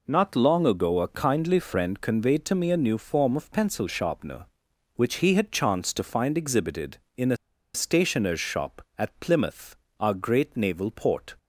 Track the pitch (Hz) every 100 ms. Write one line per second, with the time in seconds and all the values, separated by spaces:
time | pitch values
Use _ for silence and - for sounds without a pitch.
0 | - 156 202 - 131 170 156 90 87 87
1 | 90 - 139 147 165 180 - 95 90 98
2 | - 113 120 151 - 190 170 175 120 110
3 | - 151 135 139 - - 208 - 92 -
4 | 87 76 76 64 - _ _ _ _ -
5 | 120 - 180 190 214 - 123 92 - -
6 | 98 113 131 156 151 120 82 78 71 -
7 | _ - 127 123 _ _ _ - - 165
8 | 185 131 98 82 - - 71 - - -
9 | 104 _ - 165 85 - - - _ _
10 | 107 98 113 123 151 - 101 85 101 -
11 | - 80 - -